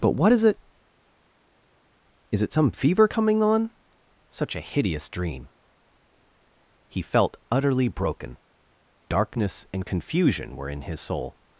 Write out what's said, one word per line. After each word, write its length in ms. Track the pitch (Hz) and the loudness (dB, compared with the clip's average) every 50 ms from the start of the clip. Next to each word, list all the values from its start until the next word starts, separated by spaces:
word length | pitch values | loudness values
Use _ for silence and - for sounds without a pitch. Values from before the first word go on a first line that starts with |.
"But 140 | - 95 - | 2 2 2
what 160 | 113 156 208 | 4 4 4
is 120 | 247 220 220 | 4 6 4
it? 160 | 220 - - _ _ _ _ _ _ _ _ _ _ _ _ _ _ _ _ _ _ _ _ _ _ _ _ _ _ _ _ _ _ _ _ _ _ | 2 2 2 _ _ _ _ _ _ _ _ _ _ _ _ _ _ _ _ _ _ _ _ _ _ _ _ _ _ _ _ _ _ _ _ _ _
Is 120 | - 98 | -2 -2
it 100 | 107 - | -2 0
some 180 | - 151 156 123 | 2 2 2 2
fever 380 | - - - 147 185 208 214 | 2 2 2 2 6 6 4
coming 380 | 208 - 233 220 214 214 214 214 | 4 4 0 2 2 2 2 2
on? 280 | 214 220 220 226 226 _ _ _ _ _ _ _ _ _ _ _ _ | 2 2 2 0 -4 _ _ _ _ _ _ _ _ _ _ _ _
Such 240 | - - 151 - - | -6 -6 -6 -4 -4
a 120 | 82 78 | -10 -8
hideous 400 | - - 143 123 95 78 73 - | -2 -2 0 0 0 -2 -2 -6
dream!" 420 | - - 90 90 85 69 65 67 - _ _ _ _ _ _ _ _ _ _ _ _ _ _ _ _ _ _ _ _ _ _ _ _ _ _ _ _ | -6 -6 -4 -4 -4 -4 -8 -12 -16 _ _ _ _ _ _ _ _ _ _ _ _ _ _ _ _ _ _ _ _ _ _ _ _ _ _ _ _
He 140 | - 98 82 | -8 -8 -6
felt 340 | - - 120 101 - - - _ _ | 0 2 2 2 2 -2 -10 _ _
utterly 380 | 117 135 135 139 131 127 131 117 | -2 0 0 0 0 2 0 -2
broken: 500 | - - 95 82 73 _ - 60 64 - _ _ _ _ _ _ _ _ _ _ _ _ _ | -2 -2 -4 -4 -4 _ -12 -14 -14 -18 _ _ _ _ _ _ _ _ _ _ _ _ _
darkness 600 | _ - 92 110 - - 120 107 98 - - - _ | _ 0 0 0 0 0 -2 -2 -2 -2 -6 -10 _
and 140 | - 95 | -8 -8
confusion 720 | 92 - 98 87 - - - 175 185 139 87 76 60 55 65 | -4 -2 -4 -4 -4 -2 -2 2 2 2 2 0 -6 -10 -10
were 140 | 65 69 69 | -8 -8 -8
in 140 | 73 71 | -8 -8
his 180 | 71 87 82 | -8 -8 -8
soul. 400 | 80 - - 92 73 64 - - _ _ _ _ | -8 -4 -4 -4 -4 -4 -8 -12 _ _ _ _